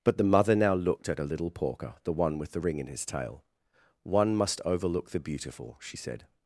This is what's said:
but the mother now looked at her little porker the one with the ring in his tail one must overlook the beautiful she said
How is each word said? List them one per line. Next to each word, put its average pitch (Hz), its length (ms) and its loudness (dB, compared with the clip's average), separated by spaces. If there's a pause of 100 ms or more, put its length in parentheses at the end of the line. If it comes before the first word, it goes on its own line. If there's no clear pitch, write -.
but 110 140 2
the 107 60 2
mother 101 320 6
now 104 180 4
looked 90 360 0
at 80 100 -2
her 73 60 -2
little 80 260 -2
porker - 520 -6
the 90 80 -2
one 78 280 0
with 76 140 -8
the 87 60 -4
ring 82 220 0
in 65 80 -6
his 65 180 -10
tail 65 380 -6 (600)
one 104 320 2
must 104 300 0
overlook 87 460 0
the 90 80 -4
beautiful 62 640 -8
she - 160 -14
said - 320 -12 (180)